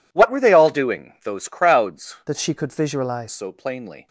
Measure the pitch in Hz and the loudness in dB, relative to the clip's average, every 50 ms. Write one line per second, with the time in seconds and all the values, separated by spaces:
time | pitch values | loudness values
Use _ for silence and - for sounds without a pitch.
0 | _ _ _ 165 220 233 254 277 262 226 185 160 156 156 139 143 135 120 101 73 | _ _ _ 2 2 2 2 0 4 6 6 8 6 6 2 -2 -2 -2 -4 -6
1 | 65 - _ _ _ 110 101 95 - - - - 180 175 156 127 110 95 78 - | -8 -20 _ _ _ -10 -10 -10 -12 -14 -6 0 2 4 4 4 2 0 -6 -14
2 | - - - _ _ - 147 - - - 147 - 156 131 - - 156 143 139 139 | -20 -20 -20 _ _ -10 -8 -6 -6 -8 -6 -6 -8 -8 -4 -6 -6 -4 -4 -6
3 | 131 123 123 120 117 107 - - 104 95 92 _ _ 135 131 127 120 95 78 - | -6 -6 -8 -10 -10 -12 -12 -10 -10 -12 -12 _ _ -10 -10 -10 -14 -16 -18 -20
4 | _ _ | _ _